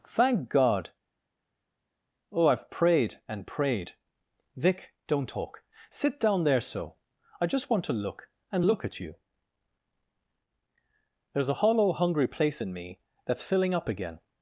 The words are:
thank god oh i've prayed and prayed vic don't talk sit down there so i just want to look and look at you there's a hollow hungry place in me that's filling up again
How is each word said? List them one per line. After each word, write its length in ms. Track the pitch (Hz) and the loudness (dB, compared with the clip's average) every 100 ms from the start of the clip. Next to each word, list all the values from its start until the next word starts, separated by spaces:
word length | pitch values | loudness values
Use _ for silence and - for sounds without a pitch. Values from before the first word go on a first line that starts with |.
thank 440 | - - 254 226 123 | -4 0 2 2 2
god 400 | 139 127 98 87 _ _ _ _ _ _ _ _ _ _ _ _ _ _ | 4 4 2 -2 _ _ _ _ _ _ _ _ _ _ _ _ _ _
oh 160 | 170 160 | 2 4
i've 240 | 120 - | 4 -2
prayed 500 | - 170 165 110 - - | 0 4 4 2 -4 -10
and 160 | 107 | -10
prayed 500 | 92 - 143 113 85 - _ _ _ _ _ 131 | -8 -2 0 -2 -4 -14 _ _ _ _ _ -2
vic 380 | 160 185 - _ - | -2 -2 -12 _ -4
don't 200 | 147 131 | -2 -2
talk 360 | 104 82 - _ - - | -6 -8 -10 _ -20 -12
sit 300 | - 285 - | -2 -2 0
down 240 | 214 190 | 0 2
there 160 | 156 131 | 2 2
so 340 | - 101 80 - _ _ _ - | 0 -6 -8 -12 _ _ _ -4
i 60 | 175 | -2
just 240 | 269 - | -2 0
want 140 | 208 - | -2 0
to 60 | |
look 360 | 113 101 - - _ _ | -2 -2 -6 -20 _ _
and 140 | 185 | 0
look 200 | 175 220 | 2 0
at 140 | 104 - | -4 -8
you 160 | 85 78 _ _ _ _ _ _ _ _ _ _ _ _ _ _ _ _ _ _ _ _ _ | -12 -12 _ _ _ _ _ _ _ _ _ _ _ _ _ _ _ _ _ _ _ _ _
there's 160 | 143 135 | -2 -2
a 120 | 135 | 2
hollow 320 | 220 233 202 | 2 4 2
hungry 360 | 147 175 156 156 | 2 0 2 -2
place 340 | - 151 - | 0 -2 0
in 120 | 101 | -8
me 280 | 90 90 92 _ _ - | -8 -10 -14 _ _ -6
that's 160 | 123 | -6
filling 320 | - 185 185 | 0 0 0
up 140 | 175 - | -2 -4
again 320 | 95 87 80 _ _ | -6 -6 -10 _ _